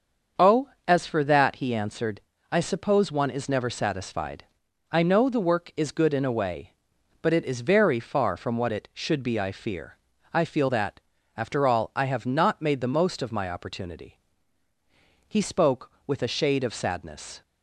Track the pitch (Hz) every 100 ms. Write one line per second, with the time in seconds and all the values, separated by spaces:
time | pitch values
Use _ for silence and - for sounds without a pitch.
0 | _ _ _ - 185 233 277 _ - 175
1 | - 160 143 143 135 - 131 113 104 -
2 | 113 101 _ _ _ 165 - 185 - 202
3 | 202 147 139 127 135 135 120 - 110 95
4 | - - 73 73 _ _ _ _ _ 160
5 | 170 196 269 233 170 170 - - 147 -
6 | 160 139 135 113 95 80 - _ _ _
7 | _ _ 165 165 160 123 120 208 202 120
8 | - 147 113 85 127 117 120 104 - -
9 | - 151 123 110 98 - 117 87 60 _
10 | _ _ _ 160 165 156 135 120 98 -
11 | _ _ _ - 113 147 139 117 107 -
12 | 135 127 127 139 190 - 156 139 123 151
13 | 180 - 123 110 92 87 98 - 90 78
14 | 69 _ _ _ _ _ _ _ _ _
15 | _ _ _ 214 - - 156 127 - _
16 | - 139 123 - 147 139 123 - 104 90
17 | 82 76 - - _ _